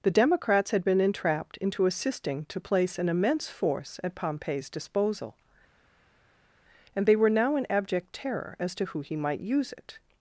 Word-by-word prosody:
The 195 - +4
democrats 215 - +4
had 200 -5 +2
been 190 0 +4
entrapped 185 -6 0
into 195 -1 +1
assisting 175 - -3
to 190 - -6
place 180 -2 0
an 175 -1 +1
immense 215 - +1
force - - -3
at 180 0 -3
Pompey's 150 -4 -5
disposal, 200 +6 -3 1.6
and 195 +1 0
they 215 0 +8
were 220 0 +5
now 230 +7 +3
in 265 -3 -1
abject 190 -3 -1
terror 270 -4 -6
as 180 0 -3
to 195 -1 -2
who 155 - -6
he 155 +2 -7
might 145 -1 -2
use 260 +5 -1
it. 445 - -16
195 Hz, 170 wpm, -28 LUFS, 175-215 Hz, 1.6 s, they